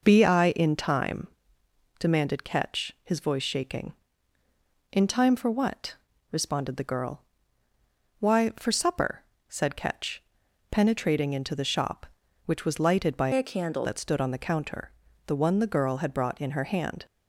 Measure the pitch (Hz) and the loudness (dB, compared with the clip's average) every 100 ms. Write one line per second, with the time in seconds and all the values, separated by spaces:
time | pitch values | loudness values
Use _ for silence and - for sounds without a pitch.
0 | - 208 196 180 175 - 160 151 - 139 | 8 8 8 6 4 4 2 2 0 -2
1 | - - - _ _ _ _ _ _ _ | -2 -6 -10 _ _ _ _ _ _ _
2 | 170 160 139 143 - 151 - - - _ | 0 2 0 -4 -2 -4 -2 -6 -10 _
3 | - 165 - 135 - 139 131 - - - | -6 -4 -2 -2 -2 -6 -6 -8 -10 -14
4 | _ _ _ _ _ _ _ _ _ 196 | _ _ _ _ _ _ _ _ _ 0
5 | 196 240 254 247 233 226 269 - - - | 2 4 4 4 0 0 -2 -4 -14 -16
6 | _ _ _ 160 - 143 131 127 131 127 | _ _ _ -6 -2 -4 -4 -6 -4 -4
7 | 123 135 _ _ _ _ _ _ _ _ | -4 -10 _ _ _ _ _ _ _ _
8 | _ _ 208 226 226 - - 214 349 - | _ _ 2 4 2 -2 -2 2 0 0
9 | - - _ _ _ - 147 - - - | -2 -4 _ _ _ -2 -2 -2 -6 -6
10 | - - _ _ _ _ _ - 208 226 | -8 -10 _ _ _ _ _ 2 2 2
11 | 180 151 143 139 135 147 139 - - - | 0 0 0 -4 -4 -4 -2 -2 -4 -6
12 | - _ _ _ - 165 160 147 160 190 | -14 _ _ _ -4 -2 -2 0 2 2
13 | 165 131 131 262 262 196 170 147 120 107 | 0 -2 0 0 -2 -4 -4 -2 -4 -6
14 | - 143 131 127 - 160 147 - - _ | -4 -2 -2 -4 -2 -4 -4 -10 -12 _
15 | _ _ - 143 160 196 220 147 131 127 | _ _ -6 0 2 2 0 0 0 -2
16 | 147 135 123 - 139 139 135 185 151 - | -4 -2 -4 -4 -6 -4 -2 -4 -4 -10
17 | - _ | -18 _